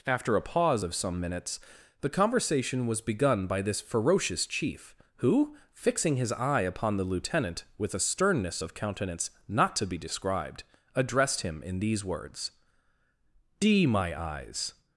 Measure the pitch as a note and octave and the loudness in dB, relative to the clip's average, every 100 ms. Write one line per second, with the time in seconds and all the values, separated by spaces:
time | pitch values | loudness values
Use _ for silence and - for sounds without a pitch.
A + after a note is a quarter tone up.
0 | - B2+ - G2+ - E3+ E3+ A#2+ F2+ - | 0 0 2 2 2 2 4 2 0 -4
1 | F#2+ F2+ F2 F2 - - - - - _ | -2 -2 -4 -4 -6 -12 -14 -20 -20 _
2 | C#3+ F3+ G#3 A#3+ - D3 A#2+ B2+ A#2+ A2 | -2 2 4 4 2 0 0 -2 -2 -2
3 | - G#2+ C#3 A2 F#2 G2 G2+ G2 - A#2 | -2 2 2 2 0 0 0 -4 -2 0
4 | A#2+ F#3 - E2+ - - D#3 - - - | 2 2 0 -4 -4 -4 -4 -6 -18 -20
5 | _ _ B2 A#3+ D4 - _ - A3 A#3 | _ _ 4 4 2 -4 _ -2 0 2
6 | E3+ C3 A#2 A2+ C3 C#3 F#2 - A2 G2 | 0 0 0 -2 0 2 0 0 0 0
7 | F#2 F2+ - E3 G2+ E2+ - - G#2 F#2+ | 0 -2 0 -2 -2 -6 -12 -6 -4 -2
8 | - - G3 D#3+ F2+ - E2 - G#2+ G2 | -2 2 2 2 0 -4 -8 -4 -6 -4
9 | F#2+ E2+ - _ - G#2 F#3+ - G2 F2 | -6 -4 -6 _ -4 0 2 0 -4 -4
10 | D#2+ - F#2+ F#2+ C#2+ - - _ _ - | -6 -4 -2 -2 -4 -12 -20 _ _ -2
11 | B2+ B2 C3+ - F#2+ D#2 E2+ F#2 G#2+ A2 | 0 2 2 0 -4 -6 -6 -2 0 0
12 | F#2+ D#2+ C#2+ - - _ _ _ _ _ | -2 -6 -6 -12 -12 _ _ _ _ _
13 | _ _ _ _ _ _ G#3 G3+ D#3+ G2+ | _ _ _ _ _ _ 4 6 6 4
14 | F2 D2 E2 D2 A#1 - - - _ | 0 -4 -6 -8 -10 -10 -10 -12 _